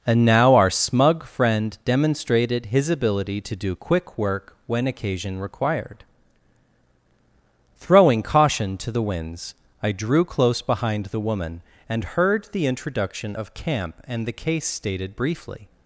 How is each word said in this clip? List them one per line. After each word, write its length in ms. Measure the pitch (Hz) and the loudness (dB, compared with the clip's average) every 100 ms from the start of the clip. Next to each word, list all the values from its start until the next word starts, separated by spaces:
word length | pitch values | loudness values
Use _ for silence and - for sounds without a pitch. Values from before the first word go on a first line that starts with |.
And 200 | - 117 | 2 4
now 300 | 117 113 127 | 6 6 6
our 160 | 123 95 | 6 6
smug 520 | - - 123 143 165 | 2 0 4 4 2
friend 540 | - - 120 110 110 - | -8 0 0 2 -2 -4
demonstrated 800 | - 127 156 147 - 117 120 120 113 | -2 0 2 -2 0 2 2 -2 0
his 220 | 127 147 | 0 0
ability 500 | 160 120 101 98 101 | 0 0 0 -2 -6
to 140 | - | -6
do 200 | 98 98 | -4 -4
quick 440 | 90 - 175 - - | -4 0 -2 -2 -4
work 380 | 101 98 - _ - | -2 -2 -8 _ -4
when 220 | 117 131 | -2 -2
occasion 520 | 123 104 92 98 95 | -4 -6 -6 -6 -8
required. 640 | 98 - 139 156 - - - _ _ _ _ _ _ _ _ _ _ _ _ _ _ _ _ _ | -10 -4 -4 -4 -8 -18 -20 _ _ _ _ _ _ _ _ _ _ _ _ _ _ _ _ _
Throwing 440 | - 190 175 113 | 4 6 8 4
caution 560 | - 151 151 - 101 95 | 2 4 4 2 -4 -4
to 140 | - | -4
the 100 | 117 | -2
winds, 540 | 104 87 80 82 - - _ _ | -2 -2 -6 -10 -14 -18 _ _
I 80 | 107 | -4
drew 320 | 95 110 147 | -4 0 2
close 380 | 175 - 123 120 | 2 2 2 2
behind 460 | - 117 117 107 98 | -2 -2 -2 -4 -4
the 120 | 110 | -4
woman, 420 | 107 104 82 85 _ _ - | -2 -2 -4 -8 _ _ -6
and 140 | 113 | -6
heard 420 | 98 - 185 214 - | -4 0 0 0 -4
the 140 | 202 143 | -2 -2
introduction 720 | 127 - 123 98 - 107 | -2 -4 -4 -4 -4 -8
of 220 | 107 104 | -8 -10
Camp 480 | - - 127 87 - - | -8 -4 -4 -4 -10 -8
and 200 | 117 113 | -6 -6
the 60 | |
case 340 | - 160 160 - | -6 -4 -4 -4
stated 480 | - 104 92 95 | -6 -6 -4 -6
briefly. 540 | 104 135 165 - 98 101 _ | -4 -4 -4 -10 -16 -18 _